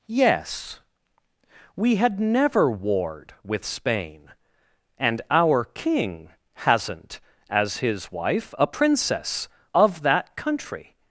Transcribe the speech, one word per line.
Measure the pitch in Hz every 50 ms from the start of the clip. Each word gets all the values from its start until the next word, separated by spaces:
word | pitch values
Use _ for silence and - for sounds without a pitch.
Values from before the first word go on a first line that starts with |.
| _
"Yes. | - 220 254 269 214 107 78 - - - - - - - - _ _ _ _ _ _ _ _ _ _ _ _ _ _ _ - - _ _
We | - 208 247 233
had | 185 226 247 202 190
never | 214 214 226 254 285 294 - 214 170 131
warred | 110 98 95 104 101 95 90 80 78 76 67 - - _ _
with | 98 107 104 -
Spain, | - - - _ 127 113 104 87 78 76 76 76 - - _ _ _ _ _ _ _ _ _ _ _ _
and | _ 131 120 113 113 - _
our | 143 165 170 160 143 123 113
king | _ _ - - 320 330 285 127 98 87 80 82 87 - _ _ _ _
hasn't | - - 139 120 110 - - 87 82 82 - - - _ _ _ _ _ -
as | 101 104 107 104 -
his | - 135 120 107 95 - -
wife | - 85 85 98 147 226 - - -
a | - 143
princess | - - - 294 302 302 - - - 113 80 76 - - - - - _ _ _ _
of | - 170 202 208 175 160
that | 147 143 139 180 - _ _
country. | - - 302 302 285 - - - 80 - - _ _ _ _